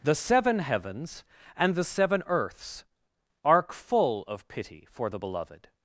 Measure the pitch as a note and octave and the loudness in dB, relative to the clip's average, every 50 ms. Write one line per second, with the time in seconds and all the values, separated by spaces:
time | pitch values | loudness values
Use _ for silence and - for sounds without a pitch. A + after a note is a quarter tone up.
0 | - D3 D#3 - - - A#3+ B3+ G#3+ B3 A3+ G#3 D#3+ C3+ A#2+ G2+ F2 G2 F#2+ A#2 | 2 2 0 0 2 2 2 4 4 2 0 0 0 0 0 0 0 -6 -10 -10
1 | D#3+ E3 - - _ _ _ _ - - - - E3+ F#3 F3+ F3 F3 - - - | -10 -12 -12 -18 _ _ _ _ -20 -20 -2 0 2 2 2 0 -2 -2 0 0
2 | G3 F3+ G3+ F#3 - - F3+ D#3+ G#2+ F2+ - - - - - - - _ _ _ | 2 2 2 -2 0 -2 -2 -2 -2 -4 -8 -14 -16 -16 -16 -16 -18 _ _ _
3 | _ _ _ _ _ _ _ _ - C#3+ D#3+ - - - - - - - B3 A#3 | _ _ _ _ _ _ _ _ 4 6 6 6 4 0 -14 -18 -6 0 2 2
4 | F#3 C3 A2 G2+ - - G#2+ G2+ - _ - - G#2 - F2 D#2 G2 _ _ - | 4 2 0 -4 -6 -8 -10 -10 -10 _ -10 -10 -10 -10 -12 -20 -20 _ _ -6
5 | A#2+ G#2+ G2+ G2 G2+ F#2+ F#2 F2 E2 - E2 D#2+ - _ _ _ | -6 -4 -4 -6 -6 -6 -6 -6 -8 -8 -14 -20 -20 _ _ _